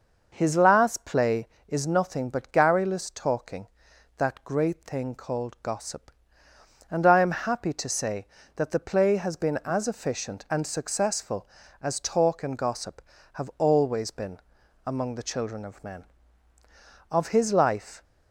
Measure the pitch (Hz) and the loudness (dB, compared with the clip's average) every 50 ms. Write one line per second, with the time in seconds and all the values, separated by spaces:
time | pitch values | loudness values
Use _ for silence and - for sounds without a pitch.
0 | _ _ _ _ _ _ - - 165 160 151 170 180 185 196 214 233 226 - - | _ _ _ _ _ _ -4 -2 0 0 4 6 6 8 8 8 4 2 0 -8
1 | _ - - 139 123 117 113 113 110 _ _ _ _ _ 147 143 139 156 170 185 | _ -2 0 2 2 2 0 -2 -4 _ _ _ _ _ -6 -4 -2 0 0 0
2 | 180 - - 147 127 127 123 131 - _ - 165 151 160 170 185 190 190 185 180 | 0 0 -6 -6 -6 -4 -6 -8 -8 _ 4 4 6 6 4 2 0 -2 -4 -6
3 | - - _ - - 147 123 117 _ - - 92 101 _ _ _ _ _ _ _ | -8 -12 _ -6 -2 -2 -2 -2 _ -12 -14 -14 -14 _ _ _ _ _ _ _
4 | _ _ _ - 143 131 - - _ - 139 147 156 165 170 _ _ - 147 135 | _ _ _ -2 -2 -2 -2 -8 _ -6 -2 0 0 0 -2 _ _ -8 -8 -6
5 | 127 127 123 - - - 127 120 120 120 - _ - 113 110 104 - - - - | -6 -6 -8 -10 -8 -6 -6 -6 -6 -8 -12 _ -8 -8 -8 -8 -10 -14 -14 -14
6 | _ - _ _ _ _ _ _ _ _ _ - - _ _ _ - _ 165 165 | _ -20 _ _ _ _ _ _ _ _ _ -20 -20 _ _ _ -14 _ -4 4
7 | 170 180 175 185 185 180 170 - - 220 240 - - 170 143 - - 135 - - | 6 8 8 8 6 2 0 -4 -4 -4 -4 -2 -4 -6 -6 -4 -6 -6 -4 -4
8 | 131 113 104 101 95 _ _ - - _ _ - 156 - - 165 _ - - 190 | -2 -4 -4 -6 -8 _ _ -20 -20 _ _ -6 -4 -2 -2 -4 _ 0 2 4
9 | 190 196 202 190 175 185 165 _ 165 156 147 - _ 147 165 202 214 233 214 - | 4 4 2 0 -2 -6 -4 _ -2 -2 -2 -2 _ -2 -4 -2 -2 -4 -8 -4
10 | - 151 120 - - - 98 95 - _ 160 151 156 - - 156 147 - - - | -6 -6 -6 -4 -8 -10 -10 -12 -6 _ -4 -4 -2 -4 -6 -8 -6 -6 -2 -2
11 | 202 214 202 - - - 113 98 - _ _ - - - - _ - 143 135 - | 0 0 -2 -4 -4 -6 -6 -6 -6 _ _ -20 -20 -20 -20 _ -6 -6 -6 -4
12 | - - - 175 165 165 165 - - 139 135 123 131 123 117 - - - - - | -8 -2 2 2 2 2 2 -2 -8 -8 -6 -4 -4 -4 -4 -4 -12 -14 -14 -18
13 | _ _ _ _ _ _ _ - 135 139 _ - 165 151 151 147 143 127 120 113 | _ _ _ _ _ _ _ -10 -10 -10 _ 0 4 4 6 4 4 2 -2 -4
14 | 113 - _ - 107 98 90 - _ _ _ _ _ _ _ _ _ 135 131 131 | -4 -6 _ -8 -10 -10 -10 -14 _ _ _ _ _ _ _ _ _ -6 -4 -4
15 | 127 123 120 117 117 - - 131 113 110 110 107 104 101 98 - - 104 95 87 | -4 -4 -6 -8 -10 -6 -6 -4 -6 -6 -6 -10 -12 -12 -14 -14 -14 -12 -12 -14
16 | - _ _ _ _ _ _ _ _ _ _ _ _ _ _ - - - - _ | -16 _ _ _ _ _ _ _ _ _ _ _ _ _ _ -20 -20 -20 -20 _
17 | _ _ 156 165 165 - - 226 233 214 202 180 151 123 107 104 - - - - | _ _ -2 -2 -2 2 2 2 2 4 4 4 4 4 2 -2 -8 -16 -20 -20
18 | _ _ _ _ _ _ | _ _ _ _ _ _